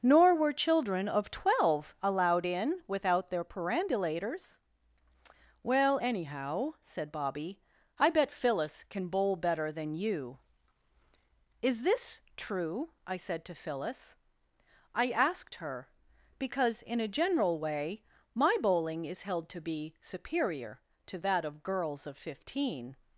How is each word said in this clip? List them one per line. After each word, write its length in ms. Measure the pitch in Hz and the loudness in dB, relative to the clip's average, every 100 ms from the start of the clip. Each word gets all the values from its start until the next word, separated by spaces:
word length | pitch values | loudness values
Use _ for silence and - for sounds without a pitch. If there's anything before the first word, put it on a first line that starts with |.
Nor 320 | 247 302 359 | 8 10 10
were 180 | 339 302 | 6 2
children 540 | 294 - 320 226 185 202 | 2 4 4 4 -2 2
of 220 | 208 202 | 0 -2
twelve 640 | - 381 508 190 151 - - | -2 2 4 4 4 -2 -4
allowed 440 | 196 190 175 175 | 0 2 4 4
in 360 | 180 180 240 359 - | 2 0 -2 -4 -4
without 400 | 196 190 180 190 | -2 2 2 2
their 160 | 175 | -4
perambulators." 1120 | 170 196 170 247 392 233 175 160 202 359 - _ _ _ _ _ _ _ - - - _ | -4 -4 -2 -2 0 0 0 -2 -4 -8 -12 _ _ _ _ _ _ _ -20 -20 -20 _
"Well, 380 | - 262 277 277 | 0 4 4 2
anyhow," 760 | 247 220 147 143 135 165 294 - | 0 -2 -4 -6 -4 -2 -4 -6
said 300 | - - 151 | -12 -8 -6
Bobby, 500 | 151 139 147 160 196 _ _ _ - | -4 -4 -4 -8 -10 _ _ _ 2
"I 100 | 294 | 4
bet 220 | 311 277 | 4 2
Phyllis 540 | - 240 202 156 - | 0 0 2 -2 -6
can 240 | - 202 180 | -10 -6 -2
bowl 260 | 190 196 | 0 0
better 380 | 180 170 160 156 | 0 0 0 -2
than 220 | 156 151 | -4 -6
you." 440 | 156 214 175 127 131 _ _ _ _ _ _ _ _ _ _ _ _ | -4 -2 -2 -6 -12 _ _ _ _ _ _ _ _ _ _ _ _
"Is 220 | 262 226 | -2 0
this 380 | 269 508 - - _ - | 0 0 -2 -16 _ -14
true?" 540 | - 190 165 190 330 _ - | -6 -4 -2 -4 -8 _ -10
I 100 | 185 | -8
said 260 | - 170 | -6 -6
to 100 | - | -6
Phyllis. 600 | 165 170 139 165 262 - - _ _ _ _ _ _ _ | -10 -6 -4 -6 -8 -18 -20 _ _ _ _ _ _ _
I 160 | - 254 | -2 0
asked 440 | 208 285 359 - | 2 2 2 -12
her, 360 | - 156 127 127 _ _ _ _ _ | -10 -8 -8 -10 _ _ _ _ _
because 420 | 262 269 240 220 | -6 0 0 0
in 180 | - 233 | -6 -4
a 80 | 220 | -2
general 500 | 208 359 339 185 160 | 0 2 4 2 0
way 440 | 156 151 151 214 _ _ _ | -2 -2 -4 -6 _ _ _
my 220 | 220 302 453 | 2 2 4
bowling 440 | 226 175 160 160 | 4 2 2 -4
is 180 | 156 180 | -6 -8
held 260 | 202 175 165 | -4 -6 -6
to 120 | 180 | -10
be 340 | 160 156 156 _ | -6 -6 -6 _
superior 800 | - 170 - 339 240 147 113 110 _ _ - | -14 -12 -6 -2 -2 -2 -8 -12 _ _ -12
to 120 | 180 | -6
that 260 | 190 185 | 0 0
of 200 | 156 151 | -2 -8
girls 420 | - 190 160 143 151 | -4 -2 -2 -4 -10
of 100 | 135 | -10
fifteen. 760 | - 143 - 277 277 143 120 131 _ | -12 -10 -8 -4 -2 -4 -10 -14 _